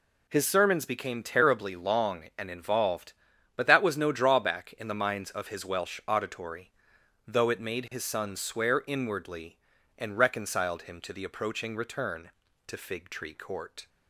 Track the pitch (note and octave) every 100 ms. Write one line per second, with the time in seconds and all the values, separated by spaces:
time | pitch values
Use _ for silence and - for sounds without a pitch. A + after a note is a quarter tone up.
0 | _ _ _ D3 C#3+ F#3+ G3+ F3 B2+ B2
1 | C3+ A#2+ - B2+ D3+ A#2 G2+ F2 F#2 A2+
2 | G#2+ E2+ D#2 - F#2+ F2 F2 G#2+ G2+ E2+
3 | - _ _ _ _ - B2+ D#3 G3 D3
4 | D3+ B2 C3 C3 F#2+ F2 - - A2 G#2
5 | G2+ G2+ F#2+ G#2 G2+ G2+ F#2 F#2 F2 -
6 | - G#2+ G2+ - E2+ E2 F#2 _ _ _
7 | _ _ - A#2 A#2+ A2 A2+ A#2 A#2+ B2+
8 | - A2 G#2 F#2+ - A2+ A2+ C#3 - C#3
9 | A#2+ G2 E2+ E2+ E2 _ _ _ _ _
10 | A2+ G2+ B2+ - G2+ G#2 F2+ F2 - F2
11 | - F#2+ F#2 - G#2+ - A2+ A2 A#2+ -
12 | A#2 E2 E2+ _ _ _ - - - F2+
13 | E2+ - D#2+ D#2 - F#2 E2 - - _